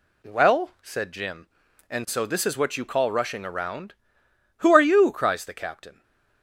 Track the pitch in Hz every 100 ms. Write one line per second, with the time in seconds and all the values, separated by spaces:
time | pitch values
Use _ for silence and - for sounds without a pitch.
0 | _ _ 107 107 160 277 359 _ - -
1 | 101 90 98 82 - _ _ _ _ 120
2 | 117 127 107 175 208 131 143 - 120 135
3 | 123 110 120 107 95 90 87 117 190 _
4 | _ _ _ _ _ _ 330 311 294 403
5 | 381 - 117 90 - - 85 80 - _
6 | _ _ _ _